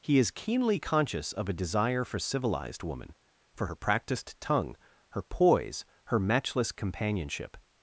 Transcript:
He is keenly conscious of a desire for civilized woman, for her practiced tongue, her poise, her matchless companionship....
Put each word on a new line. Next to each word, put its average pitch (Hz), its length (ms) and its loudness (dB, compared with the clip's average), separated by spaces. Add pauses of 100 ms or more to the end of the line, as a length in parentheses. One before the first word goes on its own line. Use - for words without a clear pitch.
He 143 160 4
is 127 140 6
keenly 226 480 0
conscious 143 520 0
of 98 160 -2
a 98 60 -2
desire 107 500 0
for - 140 -6
civilized 87 640 -2
woman, - 320 -6 (400)
for 101 140 -4
her 82 100 -6
practiced - 640 -2
tongue, 82 380 0 (320)
her 98 120 -4
poise, 101 640 2 (200)
her 117 140 2
matchless 113 520 2
companionship.... 95 880 -4 (260)